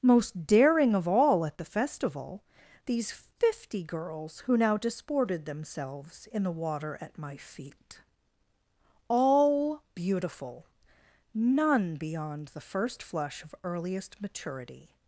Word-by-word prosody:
Most 235 -9 +5
daring 270 +2 +7
of 180 -3 0
all 220 - +5
at 150 -1 -8
the 170 - -7
festival, 220 - -4 0.4
these 235 -4 -1
fifty 450 - -2
girls 160 -1 -9
who 250 -1 +5
now 220 -2 +4
disported 235 - -2
themselves 150 +3 -10
in 210 -4 -2
the 180 - -1
water 155 -2 -5
at - - -14
my 145 -2 -9
feet. 140 0 -17 1.1
All 285 +4 +4
beautiful, 180 -8 -4 0.7
none 245 - +3
beyond 155 -1 -7
the 150 - -13
first 215 - -4
flush 150 -1 -6
of 155 - -17
earliest 180 +3 -6
maturity. 130 - -10
185 Hz, 120 wpm, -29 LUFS, 155-240 Hz, 1.1 s, daring